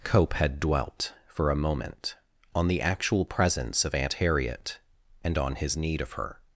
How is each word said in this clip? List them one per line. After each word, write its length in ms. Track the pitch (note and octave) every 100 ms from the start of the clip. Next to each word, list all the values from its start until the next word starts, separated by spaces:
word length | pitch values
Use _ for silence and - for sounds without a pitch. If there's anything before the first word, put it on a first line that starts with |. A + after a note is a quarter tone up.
Cope 300 | - G#2+ E2
had 260 | - D2 C#2+
dwelt, 540 | D#2 C#2+ A#1 _ - - _
for 220 | - D2+
a 60 |
moment, 600 | D2 D2+ D2 - - - - _ _ _
on 140 | F2 F2
the 140 | F2+
actual 440 | E2+ F#2 - G2+
presence 600 | F2+ - F2+ - A#1+ -
of 100 | -
Aunt 180 | C#2 C2+
Harriet 680 | - F2 D2+ B1 A#1 - - _ _ _ -
and 140 | E2+ D2+
on 180 | C2+
his 220 | C2+ D2 D#2+
need 240 | D#2+ D#2+
of 120 | -
her. 280 | - G#1 - _